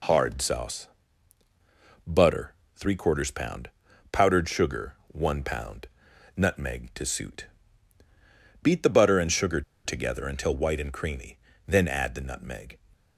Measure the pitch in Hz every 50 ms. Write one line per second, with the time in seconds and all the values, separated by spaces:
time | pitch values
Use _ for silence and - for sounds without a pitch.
0 | - - 82 73 65 60 58 65 - - 62 62 60 - - - - _ _ _
1 | _ _ _ _ _ _ _ _ _ _ _ _ _ _ _ _ _ - - _
2 | _ - 82 92 87 80 - - 69 - _ _ _ _ _ - - 101 98 90
3 | - 87 78 71 67 - - - 62 57 - 50 - - _ _ _ _ - _
4 | _ - - - 98 95 92 90 82 - - - 90 73 - 55 - - - _
5 | _ _ - 76 80 78 73 73 65 - - 58 55 53 52 57 - - _ _
6 | _ _ _ - - - _ - 92 90 - - 71 65 60 60 60 60 - -
7 | - - - - 50 50 - - - - _ _ _ _ _ _ _ _ _ _
8 | _ _ _ _ _ _ _ _ _ - _ - - 156 180 175 - 143 98 120
9 | 107 95 98 92 85 82 - - 98 90 80 71 - _ _ _ _ - - 62
10 | 64 60 58 - - 69 69 67 - 80 71 67 78 80 78 71 73 69 69 -
11 | - 80 71 67 - - - _ _ _ _ _ _ - 98 98 90 73 65 71
12 | 64 60 58 - 67 65 62 - - 62 60 50 50 - - _ _ _ _ _
13 | _ _ _